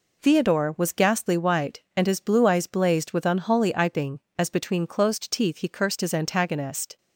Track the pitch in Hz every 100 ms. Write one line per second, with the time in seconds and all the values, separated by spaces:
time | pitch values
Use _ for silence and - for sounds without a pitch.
0 | _ _ 277 311 226 156 151 160 175 -
1 | 196 220 - 175 175 170 143 - _ -
2 | 185 190 - 220 226 175 - 190 185 160
3 | - 175 175 185 175 233 208 - 170 156
4 | 139 139 _ - 175 175 - 180 170 -
5 | 208 214 - - 202 - 180 - 196 -
6 | 180 165 160 190 180 151 135 139 - -
7 | _